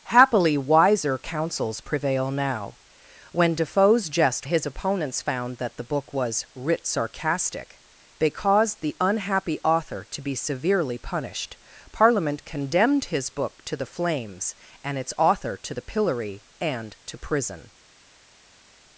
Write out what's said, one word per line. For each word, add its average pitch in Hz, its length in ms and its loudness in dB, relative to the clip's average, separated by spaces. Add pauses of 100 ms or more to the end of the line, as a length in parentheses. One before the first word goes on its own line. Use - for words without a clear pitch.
Happily 202 540 6
wiser 156 600 4
counsels 151 640 -4
prevail 135 520 -2
now. 131 460 -4 (540)
When 165 240 2
Defoe's 196 540 4
jest 143 380 0
his 156 180 0
opponents 170 560 -2
found 123 360 -4
that 120 180 -6
the 120 80 -10
book 143 300 -4
was 123 320 -2 (100)
"writ 139 300 -2
sarcastic," - 960 -4 (380)
they 156 100 2
caused 208 500 2
the 151 220 -4
unhappy 190 600 0
author 160 440 0
to - 160 -12
be 135 140 -4
severely 143 600 -2
punished. - 600 -8 (340)
Parliament 180 540 2
condemned 180 600 2
his 135 240 -4
book - 360 -6
to 151 100 -4
the 131 100 -4
flames, 120 680 -4 (300)
and 139 120 -4
its - 200 -6
author 160 400 2
to - 160 -10
the 135 100 -6
pillory 120 600 -2 (180)
and 117 340 -6 (120)
to - 100 -14
prison. 104 540 -4 (1300)